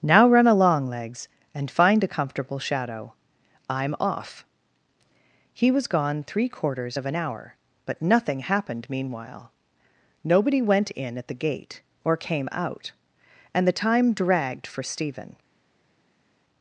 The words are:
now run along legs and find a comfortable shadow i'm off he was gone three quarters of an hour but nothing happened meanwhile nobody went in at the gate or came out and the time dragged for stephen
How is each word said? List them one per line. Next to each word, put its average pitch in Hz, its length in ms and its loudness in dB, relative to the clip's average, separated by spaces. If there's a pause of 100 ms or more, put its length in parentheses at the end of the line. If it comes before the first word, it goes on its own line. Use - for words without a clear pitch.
now 180 240 8
run 240 200 6
along 180 420 4
legs 120 380 -10 (260)
and 143 160 -4
find 202 340 4
a 185 40 0
comfortable 139 500 -4
shadow 120 560 -6 (560)
i'm 135 300 -2
off - 440 -6 (1080)
he 247 160 2
was 262 160 0
gone 147 380 -2
three 233 260 -2
quarters 123 480 -6
of 131 100 -6
an 143 100 -4
hour 147 400 -8 (300)
but - 160 -6
nothing 170 380 0
happened 131 480 -4
meanwhile 123 640 -8 (720)
nobody 208 380 4
went 202 300 2
in 127 260 -8
at 123 100 -10
the 131 60 -8
gate - 480 -6 (240)
or 165 100 2
came 147 360 -4
out - 420 -8 (600)
and 185 140 2
the 180 60 2
time 233 400 2
dragged 156 520 0
for - 160 -10
stephen - 540 -8 (1200)